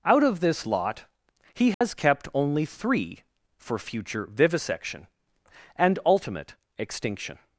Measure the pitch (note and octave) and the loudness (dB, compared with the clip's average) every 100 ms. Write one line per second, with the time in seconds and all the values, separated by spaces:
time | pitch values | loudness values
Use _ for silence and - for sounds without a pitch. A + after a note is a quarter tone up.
0 | E3+ C4+ C#4 F3+ E3+ D#3 A2 G2 F#2 - | 4 6 4 2 0 0 -2 0 -2 -6
1 | - _ _ _ _ - B3 F#3+ A#3+ - | -16 _ _ _ _ 0 2 2 -2 2
2 | D3 C#3+ - C#3 C#3+ D3 D#3 - A3+ A3+ | 2 2 -2 0 0 0 -2 -4 -2 -2
3 | E2+ - _ _ _ _ - A2+ - A2+ | -2 -10 _ _ _ _ -6 -6 -4 -8
4 | G2 A2 F#2 G#2+ D#3+ E3 - F2 - - | -6 -8 -8 2 2 2 -4 -6 -8 -14
5 | - _ _ _ _ - - - F3+ G3 | -18 _ _ _ _ -20 -20 0 2 4
6 | D#3+ F#3+ - F2 C#2+ - _ - G#2 - | 2 2 0 -10 -12 -20 _ -10 -8 -6
7 | A#2 G2 - D2 _ | -6 -6 -12 -14 _